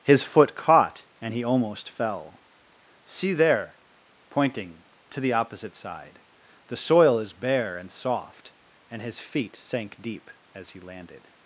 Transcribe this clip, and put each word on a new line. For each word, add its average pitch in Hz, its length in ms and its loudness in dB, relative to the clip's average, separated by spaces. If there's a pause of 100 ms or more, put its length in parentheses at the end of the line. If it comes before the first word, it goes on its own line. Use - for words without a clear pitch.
His 139 200 6
foot - 320 6
caught 143 500 4 (160)
and 113 120 -8
he 120 100 -4
almost 117 460 -2
fell. 92 520 -6 (640)
See - 280 -4
there," 147 440 2 (520)
pointing, 98 540 -2 (260)
to - 100 -10
the 131 140 0
opposite 110 420 -4
side; 85 440 -14 (480)
"the 120 100 -8
soil 160 420 6
is 104 140 -8
bare 117 440 -4
and 90 140 -14
soft - 600 -8 (380)
and 113 120 -12
his 113 180 -10
feet - 360 -6
sank - 460 -8
deep 110 300 -12 (220)
as 95 180 -14
he 95 80 -18
landed." 90 500 -18 (160)